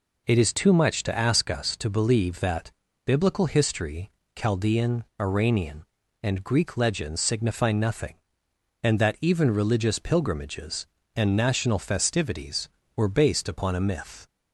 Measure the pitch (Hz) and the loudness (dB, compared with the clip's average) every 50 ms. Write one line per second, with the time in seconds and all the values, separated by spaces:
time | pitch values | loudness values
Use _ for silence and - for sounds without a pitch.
0 | _ _ _ _ _ - 120 117 113 - - - - 196 185 165 156 110 - - | _ _ _ _ _ 2 4 4 4 2 0 2 4 6 6 6 4 2 0 -2
1 | - - - 113 113 120 113 - - - 87 71 - - - _ - 110 101 110 | -6 -4 -4 0 0 2 0 0 0 -2 -6 -6 -6 -8 -6 _ -4 -2 0 0
2 | 107 113 127 113 92 90 87 - - 92 85 82 - - _ _ _ _ _ _ | 2 4 4 4 2 0 -2 -2 -2 -2 -2 -4 -8 -12 _ _ _ _ _ _
3 | _ - 127 147 185 190 - - 190 139 - 151 139 - - - 92 76 76 85 | _ -2 0 2 2 0 0 0 -2 2 2 2 2 2 -2 -6 -8 -8 -8 -10
4 | 98 - _ _ _ _ _ - - 113 101 92 98 107 110 113 117 120 120 120 | -10 -12 _ _ _ _ _ -4 -2 -2 0 0 0 2 2 2 2 0 -2 -2
5 | 113 _ _ - 107 95 95 101 110 120 117 101 87 73 76 78 - _ _ _ | -6 _ _ -4 -2 0 2 2 2 4 2 2 0 -4 -10 -16 -18 _ _ _
6 | _ _ _ _ - 104 98 92 95 - 123 147 170 - - 120 120 117 98 - | _ _ _ _ -4 -2 -2 -2 -2 0 0 0 0 0 -2 0 0 0 0 -2
7 | 85 76 - - - - 117 107 113 113 - - 120 113 107 104 107 113 113 - | -8 -6 -6 -4 -2 -2 -2 -2 -2 -4 0 0 0 2 2 2 0 -2 -2 -4
8 | - - - _ _ _ _ _ _ _ _ _ _ _ _ _ - 117 110 95 | -10 -12 -12 _ _ _ _ _ _ _ _ _ _ _ _ _ 0 2 4 4
9 | 110 107 - _ 151 170 185 165 160 127 104 104 104 107 120 117 110 113 101 - | 4 2 2 _ 0 0 2 2 2 2 2 2 2 2 2 2 2 0 -2 -2
10 | _ - 160 175 151 107 82 73 71 73 - - - 80 - - - _ _ _ | _ 0 0 0 0 -2 -4 -4 -6 -10 -12 -12 -12 -10 -12 -12 -12 _ _ _
11 | _ _ _ 113 107 101 98 104 117 131 127 - - 123 107 92 - - 101 92 | _ _ _ 0 2 2 2 2 2 0 0 0 0 0 0 0 -2 -2 -2 -2
12 | - - - 175 165 - 90 78 71 69 73 - - - _ _ _ _ _ - | -2 0 0 -2 -2 -2 -6 -8 -8 -8 -8 -8 -8 -8 _ _ _ _ _ -2
13 | 110 98 98 - 156 127 98 - - - 98 - 98 95 90 87 95 101 92 - | -2 0 2 2 2 4 2 0 -4 -6 -6 -4 -2 -2 0 0 0 0 -2 -4
14 | - - - - - _ _ _ _ _ | -8 -14 -18 -20 -20 _ _ _ _ _